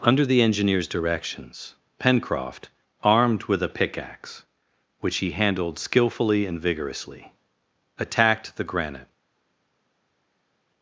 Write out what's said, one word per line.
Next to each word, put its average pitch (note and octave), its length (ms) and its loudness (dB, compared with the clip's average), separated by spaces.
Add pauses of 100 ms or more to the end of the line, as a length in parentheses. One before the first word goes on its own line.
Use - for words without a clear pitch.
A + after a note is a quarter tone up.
Under C3+ 220 4
the B2+ 160 4
engineer's G2+ 460 2
directions, - 880 -6 (240)
Pencroft, E2 680 -2 (340)
armed A2 420 4
with F#2+ 160 0
a F2 80 -2
pickaxe, - 760 -6 (540)
which - 180 -4
he F2+ 140 -2
handled F2+ 480 -2
skillfully A2 680 2
and E2+ 160 -6
vigorously, C#2+ 720 -6 (640)
attacked - 600 0
the G#2 60 -4
granite. D#2 440 -4 (1700)